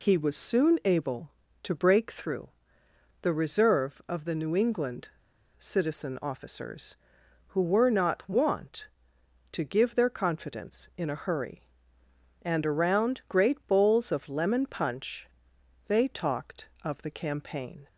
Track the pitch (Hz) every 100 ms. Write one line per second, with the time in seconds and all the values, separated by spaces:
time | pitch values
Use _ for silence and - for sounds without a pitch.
0 | - 180 147 143 - 233 302 330 202 175
1 | 147 123 165 _ _ _ - 160 180 202
2 | 226 - - 131 - _ _ _ _ _
3 | _ _ 180 156 156 - 226 160 135 -
4 | - 170 156 160 156 175 233 196 135 123
5 | - _ _ _ _ _ - 202 160 151
6 | 135 127 147 127 - - 117 - - -
7 | _ _ _ _ _ 190 170 202 254 208
8 | 175 - - 202 294 113 - - - _
9 | _ _ _ _ _ - 151 202 240 -
10 | 240 - 185 165 - 113 90 - - -
11 | 160 147 - 156 117 - _ _ _ _
12 | _ _ _ _ 180 165 151 147 175 202
13 | 233 254 _ 185 214 285 _ 196 208 226
14 | 233 151 - 143 175 247 269 - 147 123
15 | - - - _ _ _ _ _ _ 208
16 | 254 - 156 123 - - - _ 160 143
17 | 156 - 156 147 - 143 123 143 139